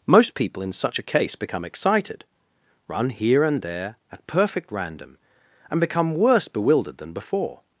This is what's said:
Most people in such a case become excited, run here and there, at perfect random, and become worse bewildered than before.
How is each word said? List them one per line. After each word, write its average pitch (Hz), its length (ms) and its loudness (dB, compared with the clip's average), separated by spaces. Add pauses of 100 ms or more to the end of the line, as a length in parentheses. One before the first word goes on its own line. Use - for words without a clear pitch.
Most 208 280 6
people 95 300 -2
in 95 100 -4
such - 260 -4
a 110 40 -8
case - 320 0
become 92 280 -6
excited, - 640 -2 (640)
run 107 220 -2
here 120 340 2
and 147 180 0
there, 90 360 -8 (140)
at - 160 -18
perfect 185 440 -2
random, 80 460 -10 (520)
and 170 100 0
become 165 360 0
worse 220 320 2
bewildered 113 500 0
than 80 160 -12
before. 101 480 -6 (180)